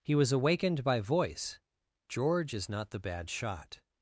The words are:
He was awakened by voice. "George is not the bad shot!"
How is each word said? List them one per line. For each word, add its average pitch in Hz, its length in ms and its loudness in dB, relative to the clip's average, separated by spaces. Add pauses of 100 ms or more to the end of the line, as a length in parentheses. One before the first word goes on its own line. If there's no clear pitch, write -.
He 147 120 2
was 139 160 6
awakened 151 520 2
by 123 160 2
voice. 113 600 -2 (500)
"George 151 460 0
is 101 160 -6
not 104 220 -4
the 104 80 -6
bad 87 300 -6
shot!" - 520 -8 (220)